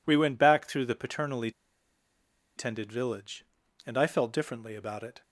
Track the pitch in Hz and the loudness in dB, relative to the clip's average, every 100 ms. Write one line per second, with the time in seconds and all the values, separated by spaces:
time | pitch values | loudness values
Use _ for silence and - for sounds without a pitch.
0 | - 151 151 120 147 151 - 143 123 110 | 4 4 4 6 8 8 2 -4 -2 -4
1 | - - 147 127 113 - _ _ _ _ | -4 -6 -4 -4 -6 -8 _ _ _ _
2 | _ _ _ _ _ - 123 110 107 113 | _ _ _ _ _ -8 -8 -6 -6 -4
3 | 127 104 104 - _ _ _ _ - 120 | -4 -6 -10 -18 _ _ _ _ -4 0
4 | 156 - 117 151 151 117 110 107 104 104 | 2 2 0 -2 -6 -10 -12 -10 -10 -10
5 | 117 - _ | -12 -16 _